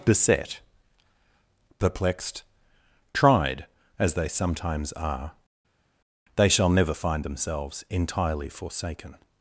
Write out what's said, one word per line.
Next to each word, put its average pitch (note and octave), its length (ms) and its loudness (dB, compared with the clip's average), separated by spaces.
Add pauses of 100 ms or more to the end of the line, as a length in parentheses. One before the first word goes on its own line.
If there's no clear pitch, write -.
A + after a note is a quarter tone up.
Beset, - 580 2 (1160)
perplexed, - 640 -2 (720)
tried, D#2 540 4 (320)
as F#2 160 2
they E2 160 -2
sometimes D#2+ 640 -2
are, D2 380 -6 (1040)
they G2+ 140 6
shall F#2 180 4
never F2+ 240 4
find D#2 340 -2
themselves C#2+ 680 -8
entirely E2 580 -2
forsaken. - 680 -12 (240)